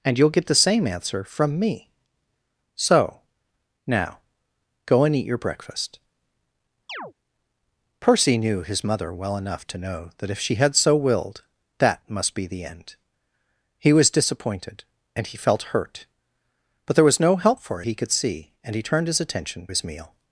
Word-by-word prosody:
"And 130 -3 0
you'll 150 +3 +6
get 170 +2 0
the 150 - +1
same 190 - +6
answer 95 0 -5
from 150 - -2
me! 220 0 -3 0.8
So, - - +3 0.6
now, - - -2 0.7
go 125 +3 +5
and 150 0 +3
eat 130 - -2
your 120 - -3
breakfast." - - -7 2.0
Percy 210 - +5
knew 110 -5 -2
his 100 -1 -4
mother 105 -6 -4
well 100 +3 -6
enough 95 -5 -8
to - - -9
know 90 -2 -10
that 100 - -8
if 100 0 -6
she - - -1
had 140 +1 +2
so 150 0 +6
willed, 135 -6 -1 0.4
that - - +2
must - - -2
be 95 - -6
the 90 0 -10
end. 80 +1 -15 0.8
He 150 - +5
was 155 -1 +7
disappointed, 115 - -2 0.3
and - - -5
he - - -12
felt - - -1
hurt; - - -4 0.8
but - - -2
there 160 -1 +7
was 145 - +6
no 175 +3 +4
help 220 +7 +2
for - - -8
he 115 -1 -4
could - - -6
see 80 0 -1 0.2
and 110 - -8
he 110 - -4
turned 160 +7 -1
his 165 0 +2
attention 90 - -7
his 95 0 -2
meal. 75 -4 -14
120 Hz, 170 wpm, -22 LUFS, 95-150 Hz, 2.0 s, was